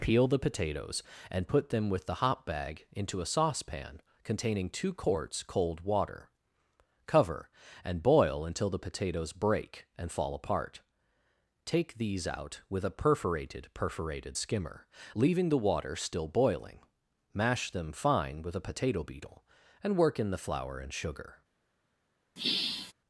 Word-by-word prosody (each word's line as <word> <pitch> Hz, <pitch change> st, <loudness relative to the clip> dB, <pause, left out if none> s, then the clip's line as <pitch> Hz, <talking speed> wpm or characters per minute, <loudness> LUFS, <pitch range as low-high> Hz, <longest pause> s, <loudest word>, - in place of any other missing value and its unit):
Peel 120 Hz, +3 st, +6 dB
the 140 Hz, +1 st, +4 dB
potatoes, 80 Hz, -, -2 dB, 0.3 s
and 90 Hz, 0 st, -3 dB
put 145 Hz, 0 st, +3 dB
them 110 Hz, -3 st, +1 dB
with 95 Hz, -1 st, -2 dB
the -, -, -3 dB
hop -, -, +1 dB
bag -, -, -5 dB
into 100 Hz, -1 st, -4 dB
a 85 Hz, -, -4 dB
saucepan 160 Hz, -, 0 dB, 0.2 s
containing 105 Hz, -5 st, -1 dB
two 190 Hz, -, -2 dB
quarts -, -, -1 dB
cold 85 Hz, -1 st, -1 dB
water. 100 Hz, -2 st, -1 dB, 0.8 s
Cover -, -, +4 dB, 0.3 s
and 90 Hz, -2 st, -4 dB
boil 75 Hz, 0 st, +6 dB
until 90 Hz, +5 st, -1 dB
the 95 Hz, -, -2 dB
potatoes 90 Hz, -4 st, -4 dB
break -, -, 0 dB
and -, -, -7 dB
fall 70 Hz, -, -2 dB
apart. -, -, -3 dB, 0.8 s
Take 165 Hz, -7 st, 0 dB
these 100 Hz, -6 st, -2 dB
out -, -, -6 dB
with 95 Hz, 0 st, -2 dB
a 95 Hz, -, -1 dB
perforated 90 Hz, -, +1 dB
perforated 80 Hz, -4 st, -4 dB
skimmer, -, -, -3 dB, 0.3 s
leaving 175 Hz, +5 st, +4 dB
the 145 Hz, -2 st, +5 dB
water 100 Hz, -6 st, +1 dB
still 80 Hz, -, -3 dB
boiling, -, -, +2 dB, 0.5 s
mash 115 Hz, +4 st, +2 dB
them 85 Hz, -5 st, -6 dB
fine 80 Hz, -, +1 dB
with 85 Hz, 0 st, -6 dB
a -, -, -2 dB
potato 130 Hz, -, -1 dB
beetle, 65 Hz, +1 st, -15 dB, 0.4 s
and 205 Hz, 0 st, +1 dB
work 160 Hz, -5 st, +5 dB
in 105 Hz, -5 st, 0 dB
the 95 Hz, -, -2 dB
flour 65 Hz, +1 st, -5 dB
and 65 Hz, +1 st, -11 dB
sugar. -, -, -7 dB
95 Hz, 145 wpm, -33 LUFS, 80-130 Hz, 0.8 s, Peel